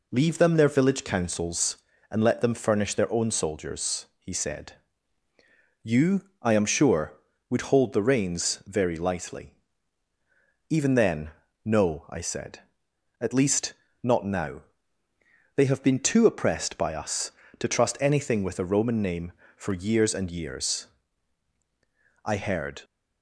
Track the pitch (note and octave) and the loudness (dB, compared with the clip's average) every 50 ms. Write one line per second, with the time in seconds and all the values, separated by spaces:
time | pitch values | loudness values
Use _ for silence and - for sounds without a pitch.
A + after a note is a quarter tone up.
0 | _ _ - A#2+ D3+ E3 D#3+ - F3 E3+ E3 D#3+ D3+ C#3 - C#3 C3 C3+ C3 - | _ _ 0 2 2 2 4 4 4 4 6 6 4 6 6 4 4 4 2 0
1 | - - A2 F#2 F2 F2 - - E2+ E2+ E2+ - - - - _ _ _ _ _ | -4 -4 -2 -2 -2 -2 -4 -4 -4 -4 -2 -2 -2 -2 -4 _ _ _ _ _
2 | _ _ - A2+ G#2+ A2+ - - - A#2 A#2 - - - G#2+ G#2 G2+ - - - | _ _ -2 2 2 2 2 2 0 -2 -2 -2 0 0 2 2 0 -2 0 -2
3 | G#2 - G#2+ A#2 A2+ A2+ G#2 - - D#2+ D#2 D2+ - C#2+ - - - - - - | -2 0 0 -2 -2 0 -2 -2 -2 -4 -6 -6 -10 -10 -8 -6 -6 -6 -6 -6
4 | - _ _ _ _ - F2+ - - - D2 D2 D2 - - _ _ _ _ _ | -10 _ _ _ _ -8 -6 -6 -4 -6 -6 -8 -12 -18 -20 _ _ _ _ _
5 | _ _ _ _ _ _ _ _ _ _ _ _ _ _ _ _ _ A2+ A2+ B2 | _ _ _ _ _ _ _ _ _ _ _ _ _ _ _ _ _ 2 4 4
6 | D3 F3+ G3 F#3+ - _ _ _ - A#2 A2 G#2+ G#2 - - - D#3 C3 F#2+ D#2 | 4 4 2 0 -2 _ _ _ 0 2 4 4 2 2 2 4 4 4 4 2
7 | D2+ - - _ _ _ _ _ _ _ B2 A#2+ - - - C#3 B2+ G2+ - G#2+ | 0 -4 -10 _ _ _ _ _ _ _ -4 -4 0 2 4 4 4 4 0 0
8 | G2 B2 C#3 A#2+ G2 F2+ F2 F2 - - - - _ G2 F#2 G#2 F#2+ F2+ E2+ D#2+ | 2 2 0 0 0 -4 -4 -4 -4 -4 -6 -6 _ -4 -2 0 0 0 -2 -2
9 | E2+ F#2 F2+ E2+ - - - - - - _ _ _ _ _ _ _ _ _ _ | -2 -2 -2 -4 -8 -12 -14 -14 -16 -18 _ _ _ _ _ _ _ _ _ _
10 | _ _ _ _ _ _ _ _ _ _ _ _ _ _ D3+ D#3+ C#3 C3+ C3 B2 | _ _ _ _ _ _ _ _ _ _ _ _ _ _ -2 0 2 2 4 4
11 | A2 F#2 D#2+ D2+ D2+ D#2 - _ _ _ _ _ _ A2 A2 G#2+ G2 E2+ D#2 - | 4 2 0 -4 -8 -12 -16 _ _ _ _ _ _ 0 2 2 2 2 0 -6
12 | - - - D#2+ E2+ - - D2+ - - - - _ _ _ _ _ _ _ _ | -12 -14 -12 -10 -8 -8 -8 -8 -10 -12 -18 -20 _ _ _ _ _ _ _ _
13 | _ _ _ _ B2 A2+ - C3 C#3 C#3 - - - - - _ _ _ _ _ | _ _ _ _ -6 -2 2 2 2 2 2 -2 -2 -6 -12 _ _ _ _ _
14 | - B2 A#2+ F#2+ - G2+ G2 F#2 D#2+ D2 D2 D2+ - _ _ _ _ _ _ _ | 0 0 0 2 0 -2 -4 -4 -4 -6 -8 -14 -18 _ _ _ _ _ _ _
15 | _ _ _ _ _ _ _ _ _ _ _ - C#3 C3 C#3 - - C#3 C3 C3 | _ _ _ _ _ _ _ _ _ _ _ 0 2 2 0 2 2 2 2 2
16 | - - - A3+ A#3 G#3 - - - G#2+ E2+ D#2+ - - - - E2+ D#2+ D#2 D2+ | -2 2 4 6 4 4 4 2 -2 -2 0 0 -6 -8 -4 -4 -4 -4 -4 -8
17 | D2+ - - - - - _ _ - - - _ - A#2 - - A#2+ - - - | -8 -6 -6 -6 -6 -8 _ _ -20 -20 -10 _ -6 -2 2 2 2 0 0 -2
18 | C#3 C#3+ D3 C#3+ - - A#2+ G#2 F#2+ F2+ - - F#2 F2 G2+ G#2 A2+ B2 A#2 A2 | 0 2 2 0 0 0 -2 0 0 -4 -4 -4 -2 0 2 2 2 0 -2 -2
19 | G#2 F#2 F2 E2+ F2 F2 - _ _ _ _ _ - - G2 F2 F2+ G#2+ A2+ A2+ | -2 -2 -2 -4 -6 -10 -14 _ _ _ _ _ -6 -6 -6 -4 -2 0 2 4
20 | A2 G#2+ - F#2 G2 E2+ E2+ E2+ D#2+ C#2 C2 C#2 - - - - - _ _ _ | 4 2 2 -4 -6 -6 -6 -8 -8 -10 -8 -6 -4 -4 -4 -6 -8 _ _ _
21 | _ _ _ _ _ _ _ _ _ _ _ _ _ _ _ _ _ _ _ _ | _ _ _ _ _ _ _ _ _ _ _ _ _ _ _ _ _ _ _ _
22 | _ _ _ _ _ G#2 G#2+ G2 - A2 F#2+ E2+ C#2+ C#2+ C#2+ - - _ _ _ | _ _ _ _ _ -4 -4 -2 -2 -4 -4 -4 -4 -8 -12 -14 -20 _ _ _
23 | _ _ _ _ | _ _ _ _